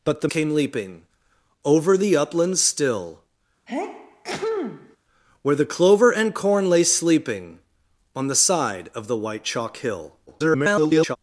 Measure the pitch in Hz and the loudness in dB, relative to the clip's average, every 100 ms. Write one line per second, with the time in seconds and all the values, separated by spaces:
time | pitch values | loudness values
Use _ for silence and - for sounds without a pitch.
0 | - 147 151 160 151 151 139 131 95 85 | -2 -2 -2 -2 -2 -2 -2 -6 -10 -16
1 | _ _ _ _ _ _ 143 156 160 190 | _ _ _ _ _ _ 2 2 4 2
2 | 208 156 147 170 175 - - - 139 107 | 4 2 2 0 0 0 -2 0 -2 -2
3 | 85 78 _ _ _ _ - 269 415 - | -8 -16 _ _ _ _ -10 -8 -8 -12
4 | - _ - 359 440 427 247 - - _ | -20 _ -12 -6 -4 -4 -6 -10 -20 _
5 | _ _ _ _ 139 143 143 - 180 202 | _ _ _ _ -2 0 0 2 4 6
6 | 240 214 220 220 196 202 190 170 175 - | 6 4 -2 -2 0 0 2 2 2 0
7 | 170 160 131 101 87 82 _ _ _ _ | 2 0 0 -10 -10 -20 _ _ _ _
8 | _ 135 135 135 - 175 123 95 80 120 | _ -8 -4 0 2 2 0 -4 -10 -12
9 | 107 113 107 110 - - 113 - 123 92 | -6 -4 -4 -8 -6 -6 -6 -6 -6 -6
10 | 76 _ - _ 160 143 151 160 156 156 | -12 _ -20 _ 0 2 2 2 2 2
11 | 160 127 | 2 -2